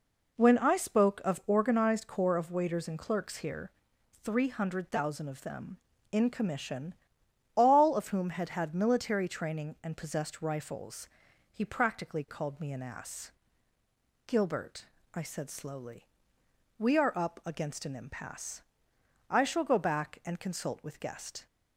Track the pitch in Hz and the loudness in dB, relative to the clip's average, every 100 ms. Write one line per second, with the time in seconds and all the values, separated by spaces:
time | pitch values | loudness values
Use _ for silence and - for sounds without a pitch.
0 | _ _ _ - 240 240 254 370 - 220 | _ _ _ 6 8 8 6 2 2 6
1 | 202 196 - 175 - 208 214 226 220 214 | 6 4 -2 -2 2 2 4 4 4 2
2 | - - 185 175 170 180 175 170 165 160 | -2 0 2 2 0 -2 0 -2 -4 -8
3 | - 214 - - 160 151 170 _ _ _ | -2 -4 -2 -8 -8 -8 -12 _ _ _
4 | _ _ - 220 262 247 190 180 180 160 | _ _ -2 0 0 -2 -2 -2 -4 -4
5 | 151 147 147 135 - - - 185 _ _ | -2 -4 -8 -8 -10 -10 -12 -14 _ _
6 | _ 208 240 240 208 139 - 131 160 - | _ 0 0 0 -2 -2 -6 -6 -8 -14
7 | _ _ _ _ _ - 247 285 302 220 | _ _ _ _ _ 6 8 8 8 4
8 | - 196 180 170 175 180 160 170 214 247 | 0 -2 -2 -2 -4 -4 -2 2 4 2
9 | - 202 180 - 160 160 151 - 160 156 | 2 -2 -2 -4 -4 -4 -6 -8 -8 -8
10 | 156 156 151 - 160 151 - - 101 - | -4 -2 -4 -4 -4 -4 -6 -10 -10 -14
11 | - _ _ _ _ - 202 - 233 - | -16 _ _ _ _ -8 -6 0 0 0
12 | 160 156 143 - 147 139 147 135 127 - | -8 -8 -8 -6 -6 -6 -8 -8 -8 -12
13 | - - - _ _ _ _ _ _ _ | -12 -14 -14 _ _ _ _ _ _ _
14 | _ _ - 233 185 143 - - - _ | _ _ 0 2 2 -2 -8 -16 -18 _
15 | _ 170 151 - 139 - 143 139 120 117 | _ -10 -8 -10 -10 -10 -10 -10 -12 -16
16 | _ _ _ _ _ _ _ _ 220 302 | _ _ _ _ _ _ _ _ 4 4
17 | 269 180 170 - - 160 151 - 156 131 | 4 2 -4 -4 -8 -4 -6 -6 -8 -10
18 | 131 - - - - - _ _ _ _ | -12 -12 -12 -10 -12 -14 _ _ _ _
19 | _ _ _ 214 262 - - 226 170 151 | _ _ _ 2 2 0 2 2 4 0
20 | 151 - - 175 190 170 147 120 151 - | -2 -10 -8 -6 -6 -4 -6 -6 -10 -8
21 | 143 - - - - _ _ | -10 -8 -14 -14 -18 _ _